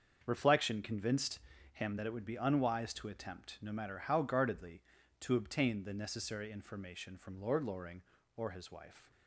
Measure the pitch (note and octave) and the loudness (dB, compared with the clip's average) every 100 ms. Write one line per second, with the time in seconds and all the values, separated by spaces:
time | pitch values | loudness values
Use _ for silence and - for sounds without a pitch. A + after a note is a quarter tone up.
0 | _ _ - A#2+ C#3+ D3 - G#2+ G2+ G#2+ | _ _ -4 4 8 8 6 -2 -2 0
1 | G#2+ C#3 - - - - - - A2 G#2 | 2 2 2 -6 -16 -20 -20 -4 -2 0
2 | G#2+ A#2 G#2 A#2+ B2+ C#3+ B2+ A2+ A#2 - | -2 -4 -6 0 4 6 4 2 -4 -6
3 | G#2+ G2 - F2 - - G#2+ G#2+ G#2 F#2+ | -8 -8 -10 -10 -14 -10 -6 -4 -4 -6
4 | - D#3 C3+ B2+ B2+ F#2+ F2 E2 _ - | 2 2 4 4 4 0 -8 -14 _ -20
5 | _ _ - B2 G#2 - C3 G#2+ G2 G2+ | _ _ 2 2 2 2 2 2 -4 -4
6 | G#2 A2+ - G#2+ G#2+ G#2 - G#2 F#2 F2 | -4 -6 -6 -6 -6 -8 -8 -10 -8 -10
7 | - F#2 - F#2+ G#2 D3+ B2 F#2 F2 F2+ | -12 -12 -12 -6 0 0 0 -4 -6 -12
8 | _ _ _ - A2+ F2+ E2+ E2 D#2 - | _ _ _ -4 -4 -4 -12 -14 -16 -20
9 | - _ | -20 _